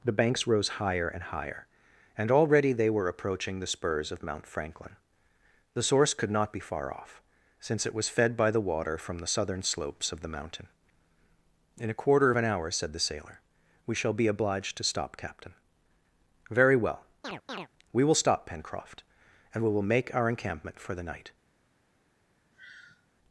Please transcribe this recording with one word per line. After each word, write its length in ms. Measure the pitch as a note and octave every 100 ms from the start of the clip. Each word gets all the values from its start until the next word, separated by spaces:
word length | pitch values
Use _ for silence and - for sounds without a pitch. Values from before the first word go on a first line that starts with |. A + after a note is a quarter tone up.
The 80 | B2
banks 360 | G#2 A#2 B2+ -
rose 320 | G#2+ G2 -
higher 280 | G2+ F2+ E2+
and 140 | G2
higher, 460 | - E2 D2 - - _ _ _ _ -
and 140 | G#2+
already 420 | C3+ D#3+ D3 C#3
they 160 | A#2 A2
were 180 | G#2+ F2+
approaching 520 | - G2+ F#2 - F#2+
the 80 | F2+
spurs 440 | - F2 D2+ D#2
of 120 | F2+
Mount 240 | E2 D2+ -
Franklin. 480 | - D#2 - - - _ _ _ _ _ _ _
The 80 | -
source 320 | A2+ C3+ D3
could 160 | - G#2+
not 200 | G#2+ G#2+
be 80 | G2+
far 320 | - D#2 C2+
off, 300 | - - - _ _ _ _
since 260 | - A2
it 80 | A2+
was 160 | G#2+ G#2
fed 260 | - A#2
by 140 | A#2 A2
the 120 | A2
water 360 | F#2+ D#2+ D#2+ D#2+
from 220 | - F2
the 80 | E2+
southern 340 | - F#2+ F#2
slopes 500 | - - C#2+ - -
of 100 | D#2+
the 120 | D#2+
mountain. 360 | D2+ D2+ - - _ _ _ _ _ _ _ _ _ _ -
"In 140 | A2+
a 100 | A2
quarter 300 | - C#3 C3+
of 80 | A#2+
an 80 |
hour," 260 | A#2 G2 D#2+
said 220 | - E2
the 120 | D#2+
sailor, 360 | - D2+ - - _ _ _ _ -
"we 80 |
shall 180 | A2 A#2
be 160 | G#2+ A2
obliged 480 | G2+ G#2 G2 - -
to 120 | -
stop, 280 | - D2 -
captain." 380 | E2 - - _ _ _ _ _ _ _ _ _ -
"Very 280 | A2+ C3 C3
well, 280 | G2 D2 - _ C4+ F3 - A3+ C3+ _ _
we 100 | A2+
will 120 | D3
stop, 300 | D#3 C#3+ G#2
Pencroft, 600 | - D#2+ - - - - _ _ _ _ _
and 80 | A2
we 80 | A2+
will 120 | G#2
make 300 | G2+ A#2+ -
our 160 | B2+ A#2
encampment 520 | A#2+ G2 E2 F#2 -
for 140 | -
the 80 | F2+
night." 280 | F2 - - _ _ _ _ _ _ _ _ _ _ _ _ _ - - - _ _ _ _